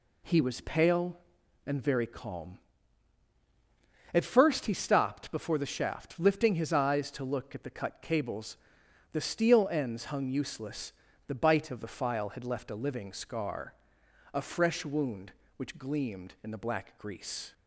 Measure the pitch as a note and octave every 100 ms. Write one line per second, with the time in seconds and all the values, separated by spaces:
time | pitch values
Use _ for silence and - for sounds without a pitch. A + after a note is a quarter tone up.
0 | _ _ - E3+ B2+ - - D#3+ E3+ F3
1 | F3+ E3+ _ _ _ _ - C#3+ C3 B2+
2 | A#2 - A2+ F2+ E2+ F#2 _ _ _ _
3 | _ _ _ _ _ _ _ _ _ _
4 | - E3+ - A#3+ D4+ - - F#3+ - F#3
5 | G#2 - - D3+ - D#3 C#3 - B2 -
6 | - - F3+ F#3+ A3+ E3 D3+ D#3+ C#3 C#3+
7 | C3+ - C3 C#3 - - - - A#2 -
8 | - D#3+ A#2+ G#2+ G#2+ - _ _ _ _
9 | _ D#3 - - A3+ A#3 F#3+ E3+ B2+ A#2
10 | - C#3+ C3+ C3+ C3+ - G#2+ - - _
11 | _ _ - C3 D#3+ D#3+ - A#2+ A2+ -
12 | B2 A#2 G#2 - B2 A#2+ - G#2+ C#3 B2
13 | G2 - - A#2 G2+ - - _ _ _
14 | _ _ - C#3 - - E3+ - D3+ D3
15 | C#3 G2+ G2 - _ - B2+ - C3+ D3
16 | B2+ F#2+ F2+ - A2 G#2+ A#2 G#2 - _
17 | G#2 F2+ - - - _